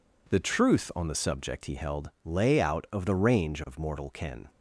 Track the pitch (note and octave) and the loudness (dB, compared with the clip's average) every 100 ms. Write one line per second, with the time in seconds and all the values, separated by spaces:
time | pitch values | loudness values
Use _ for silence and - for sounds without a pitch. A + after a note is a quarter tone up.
0 | _ _ _ G2 - - B3+ D#3+ - - | _ _ _ 0 2 2 6 4 2 -4
1 | E2 C#2+ - C#2 - B1+ - C#2+ D#2 D2 | -4 -2 -2 -4 -6 -8 -6 -6 -4 -4
2 | C#2+ _ E2 F2 A#2 D3 D#2 D#2+ - G#2 | -6 _ -4 0 2 4 2 -2 -4 -4
3 | F#2 F#2 A2 A#2+ D#2 D2+ D2 - D#2 D2 | 0 2 4 4 2 -4 -8 -6 -6 -6
4 | C#2 - D#2 A#1 G1+ _ | -8 -8 -10 -10 -14 _